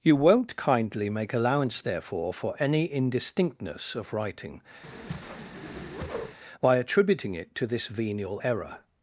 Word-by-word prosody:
You 160 -2 +8
won't 200 - +6
kindly 110 -6 +1
make 110 -1 -4
allowance 125 +1 +2
therefore - - -4
for - - -5
any 155 +3 +2
indistinctness 130 +3 -1
of - - -8
writing, 105 -3 -6 2.0
by 130 - +6
attributing 175 - +2
it 80 - -11
to 125 - -1
this 120 0 -2
venial 105 -3 -5
error." - - -3
125 Hz, 120 wpm, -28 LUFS, 110-145 Hz, 2.0 s, You